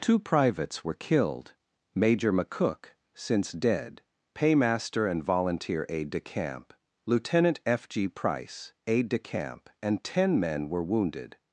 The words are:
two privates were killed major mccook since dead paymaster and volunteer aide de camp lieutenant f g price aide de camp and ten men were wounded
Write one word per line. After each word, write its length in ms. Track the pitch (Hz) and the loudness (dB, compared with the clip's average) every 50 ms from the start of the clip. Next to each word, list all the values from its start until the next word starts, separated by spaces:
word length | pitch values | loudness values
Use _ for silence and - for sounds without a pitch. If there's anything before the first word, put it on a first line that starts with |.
two 160 | - - 226 | 4 4 2
privates 640 | 214 214 - 170 151 139 123 98 82 76 - - - - | 2 2 2 2 4 4 4 2 0 -6 -6 -6 -8 -6
were 120 | 82 85 | -6 -6
killed 580 | _ - - 160 147 110 78 65 62 67 - _ _ _ _ _ _ _ _ _ | _ -2 0 2 2 2 0 -2 -6 -12 -18 _ _ _ _ _ _ _ _ _
major 400 | 95 104 113 120 107 117 107 95 | 2 4 4 2 2 2 2 2
mccook 640 | 92 87 _ - - 185 117 80 _ - - _ _ _ _ _ | 2 0 _ -2 -2 0 0 -2 _ -16 -20 _ _ _ _ _
since 380 | - - - 120 101 95 - | -16 -4 -2 0 0 0 -2
dead 500 | - 80 127 120 104 - - - - - _ _ _ _ _ _ _ | -6 -2 0 0 0 0 -4 -10 -16 -20 _ _ _ _ _ _ _
paymaster 720 | - 151 156 156 147 127 117 113 113 - - - 117 107 | 0 2 4 4 4 4 4 2 0 -4 -4 -2 0 0
and 180 | 98 87 82 73 | 0 0 0 0
volunteer 600 | 92 92 90 90 90 87 80 - - 90 80 - - | 2 2 2 2 0 -2 -2 -2 -2 -2 -2 -2 -4
aide 200 | 82 80 78 73 | -4 -4 -4 -4
de 100 | 71 82 | -6 -8
camp 540 | _ - - 110 85 71 65 64 - _ - _ _ _ _ _ _ | _ -6 -6 -4 -4 -4 -6 -10 -14 _ -20 _ _ _ _ _ _
lieutenant 540 | 110 - 113 - - 165 170 170 175 156 - _ | 0 0 0 0 2 2 4 4 4 2 0 _
f 200 | 117 120 120 - | 0 0 0 -2
g 200 | _ - 113 98 | _ -4 -2 -2
price 680 | 92 _ - - 104 76 65 64 - - - - - _ _ _ | -2 _ -2 -2 -2 -2 -2 -8 -12 -14 -16 -16 -18 _ _ _
aide 220 | - 113 123 123 104 | 0 0 0 2 0
de 100 | 123 110 | -2 -4
camp 500 | - - - 101 76 65 60 - _ - _ _ | -4 -4 -6 -6 -6 -6 -10 -14 _ -20 _ _
and 240 | - 104 107 95 - | -2 -2 -2 -2 -4
ten 360 | - - 180 190 190 175 117 | -4 0 0 2 2 2 2
men 300 | 85 82 78 73 76 73 | 0 0 -2 -4 -4 -4
were 140 | 82 87 | -4 -4
wounded 540 | 85 85 107 113 101 80 71 67 62 58 - _ _ _ | -2 0 0 0 0 -2 -4 -8 -14 -14 -18 _ _ _